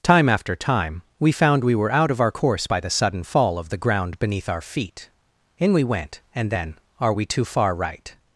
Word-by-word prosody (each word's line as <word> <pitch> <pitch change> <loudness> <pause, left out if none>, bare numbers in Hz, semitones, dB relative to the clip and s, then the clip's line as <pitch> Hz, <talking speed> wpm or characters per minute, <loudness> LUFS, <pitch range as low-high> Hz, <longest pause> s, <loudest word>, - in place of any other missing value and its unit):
Time 175 -5 +7
after 110 -6 +1
time 80 +3 -2 0.2
we 155 +1 +5
found 145 -4 +4
we 120 -1 +3
were 110 +1 0
out 155 +3 +4
of 135 -2 -1
our 115 -3 +3
course - - -1
by - - 0
the - - -7
sudden 95 -4 +1
fall 85 +1 +2
of 80 -2 -9
the 100 - -5
ground 90 -3 -1
beneath 100 -4 -3
our 85 - -3
feet - - -8 0.5
in 185 +4 +3
we 160 -6 +4
went 110 - -4
and 115 -3 -3
then 80 -3 -4 0.2
"are 110 -3 +2
we 105 +1 -2
too - - -1
far - - 0
right?" - - -7
110 Hz, 225 wpm, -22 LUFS, 90-135 Hz, 0.5 s, Time